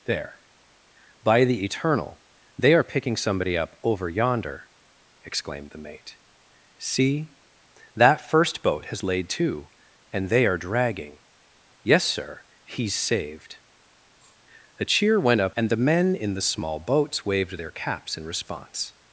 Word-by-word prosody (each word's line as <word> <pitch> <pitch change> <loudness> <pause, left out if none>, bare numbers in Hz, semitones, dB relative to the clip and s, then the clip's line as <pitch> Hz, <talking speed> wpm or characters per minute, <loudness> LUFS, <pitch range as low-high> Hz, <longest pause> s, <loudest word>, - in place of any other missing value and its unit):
"There! - - -4 0.8
By 115 +4 +6
the 125 -5 0
eternal, 100 - -2 0.4
they 150 - +6
are 165 -3 +6
picking 130 -4 -3
somebody 95 -4 -1
up 85 - -3
over 100 -6 -1
yonder," 115 +4 -2 0.5
exclaimed 70 +1 -6
the 80 - -18
mate. 75 -1 -16 0.6
"See! 140 +2 -1 0.6
that - - +6
first - - +2
boat - - 0
has - - -8
laid 90 -1 -2
to 120 - -2 0.4
and 95 -1 -4
they 120 +1 +5
are 90 - +1
dragging 95 -5 -3 0.6
yes, - - +5
sir, - - -3 0.2
he's - - -4
saved!" 75 +1 -3 1.2
A - - -2
cheer 215 +1 +4
went 120 - +4
up 95 0 -1
and 115 -2 0
the 115 +1 +1
men 175 +6 +3
in 105 - -4
the 95 - -6
small 80 -5 -1
boats 145 - -1
waved 95 -2 -1
their 85 -2 -10
caps - - -5
in 80 - -12
response. 90 +4 -6
105 Hz, 140 wpm, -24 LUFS, 90-130 Hz, 1.2 s, By